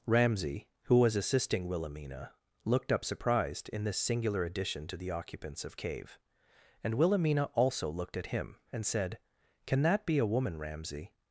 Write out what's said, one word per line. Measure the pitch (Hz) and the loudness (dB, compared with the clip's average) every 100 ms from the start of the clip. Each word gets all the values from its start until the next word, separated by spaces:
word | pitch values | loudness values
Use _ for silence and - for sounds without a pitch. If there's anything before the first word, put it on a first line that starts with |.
Ramsay, | - 117 120 104 78 71 - _ | 4 4 4 2 -2 -6 -10 _
who | - 123 | 6 8
was | 120 | 8
assisting | 104 - 131 - 101 90 | 4 2 0 2 -2 0
Wilhelmina, | 87 78 76 71 67 69 _ _ _ | -4 -4 -8 -10 -10 -12 _ _ _
looked | - 127 - | 0 0 2
up | 113 | -2
surprised | - 101 120 120 76 73 - | 0 -2 2 2 0 -4 -8
in | 104 | -4
this | 104 - | -2 -2
singular | - 120 113 101 | -2 0 0 0
addition | 85 92 95 - 78 | -2 -2 -4 -4 -8
to | 87 | -8
the | 90 | -4
occupants | 85 82 - 78 71 | -6 -6 -10 -10 -8
of | 76 - | -10 -6
cave. | 85 67 50 - _ _ _ _ _ _ | -6 -6 -10 -20 _ _ _ _ _ _
And | 110 | -4
Wilhelmina | 113 175 196 160 147 143 | 2 2 4 2 2 0
also | - 127 - 78 | 2 2 2 -4
looked | 82 90 - | -4 -4 -6
at | - | -4
him, | 113 73 - _ | -4 -4 -12 _
and | 110 | -6
said, | 107 110 92 107 _ _ _ _ | -2 -2 -2 -6 _ _ _ _
"Can | - 135 | -2 2
that | 156 202 | 2 2
be | - 151 | 0 0
a | |
woman, | 110 117 123 80 | 2 0 0 -4
Ramsay?" | 76 78 82 73 101 _ _ | -6 -8 -8 -10 -12 _ _